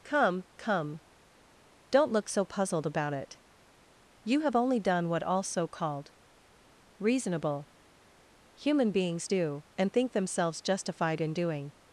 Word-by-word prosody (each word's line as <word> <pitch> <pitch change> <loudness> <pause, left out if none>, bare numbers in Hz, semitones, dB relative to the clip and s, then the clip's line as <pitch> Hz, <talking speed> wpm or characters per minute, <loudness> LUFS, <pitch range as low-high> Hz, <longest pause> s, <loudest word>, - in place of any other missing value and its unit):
Come, 185 -11 +3
come! 165 -8 -2 0.9
don't 280 0 +6
look 215 -2 +1
so 200 -2 +1
puzzled 190 -4 -1
about 150 -2 -1
it! 135 -1 -8 0.8
you 270 +7 +3
have 285 -4 +1
only 245 +1 +4
done 180 -4 +1
what 165 -1 0
all 185 +3 +1
so 180 -3 -1
called 150 -2 -6 0.9
'reasonable' 175 - 0 0.8
human 280 -6 +2
beings 175 -4 0
do, 160 -6 -1
and 190 +1 +1
think 245 0 +2
themselves 180 -5 0
justified 170 -4 -1
in 155 -1 -1
doing. 155 -4 -3
180 Hz, 130 wpm, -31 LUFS, 160-210 Hz, 0.9 s, don't